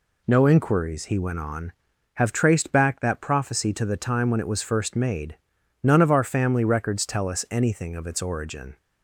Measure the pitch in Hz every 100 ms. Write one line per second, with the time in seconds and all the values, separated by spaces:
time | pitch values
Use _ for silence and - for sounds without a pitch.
0 | _ _ - 123 139 160 - 95 82 78
1 | - 101 90 85 76 76 87 _ _ _
2 | _ - 117 - 156 160 - 139 135 -
3 | 120 - - 143 135 120 107 101 110 101
4 | - 120 120 113 85 107 - 110 101 117
5 | 127 87 76 - _ _ _ _ 131 151
6 | 160 143 120 135 127 123 113 117 110 101
7 | - 107 95 90 - 117 120 104 85 85
8 | 82 82 90 82 78 76 65 67 _ _